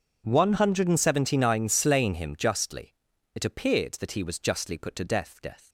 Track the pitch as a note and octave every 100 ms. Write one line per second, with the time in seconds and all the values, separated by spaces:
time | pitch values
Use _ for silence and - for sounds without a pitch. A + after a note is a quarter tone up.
0 | _ _ A2 C3 G3 G#3 G#3 F#3 F3+ E3
1 | E3 C#3 C3+ C#3 A#2+ A2 A2 - D3+ C#3
2 | A2+ E2+ D#2 D2 A2+ - - C2+ A1+ _
3 | _ _ _ - G#2+ - C4+ G#3+ D2+ -
4 | F#2+ G#2+ F2 E2+ - F2+ - E2 - -
5 | F2+ G#2+ D#2 - - - _